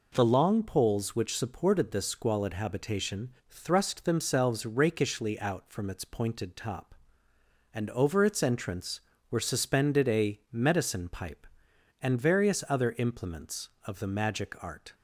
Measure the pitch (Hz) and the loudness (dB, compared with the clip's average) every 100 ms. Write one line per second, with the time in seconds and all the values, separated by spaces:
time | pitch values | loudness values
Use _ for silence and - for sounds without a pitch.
0 | _ - 117 127 170 226 214 160 113 101 | _ 2 6 6 6 2 2 4 4 2
1 | 101 117 113 - 131 - 185 185 - 101 | -2 -2 -2 -2 -6 0 2 2 0 -2
2 | - - 117 104 101 92 104 92 - 101 | -4 -2 0 0 -2 -4 -6 -6 -6 -4
3 | - 98 127 - _ - - 180 196 - | -4 -8 -10 -14 _ -16 2 2 2 -4
4 | - 170 - 135 127 110 117 113 160 - | 0 0 2 2 2 0 -4 2 2 2
5 | 131 - 110 107 101 92 _ - 101 95 | -2 -2 -4 -4 -6 -6 _ -8 -6 -8
6 | - - 113 113 92 - 113 87 - - | -12 -4 -4 -4 -10 -8 -10 -10 -12 -20
7 | - _ _ _ _ _ _ 110 104 117 | -20 _ _ _ _ _ _ -8 -6 0
8 | 143 190 208 - 139 120 - 90 - - | 2 4 2 2 0 0 -4 -6 -8 -12
9 | _ _ _ 117 - 127 - 135 147 143 | _ _ _ -4 -2 -2 0 2 4 4
10 | 127 110 104 104 _ 117 135 175 - 95 | 4 2 0 -2 _ 0 2 2 0 -6
11 | 87 - 90 - - - _ _ _ _ | -8 -8 -10 -12 -20 -20 _ _ _ _
12 | 131 127 147 190 202 190 - 139 123 - | -2 2 4 4 2 0 -2 0 0 0
13 | 120 120 92 80 - - - _ - 98 | -2 -2 -10 -10 -10 -12 -12 _ -12 -8
14 | 98 101 107 98 98 - 92 78 - _ | -4 -2 -2 -2 -8 -8 -12 -12 -18 _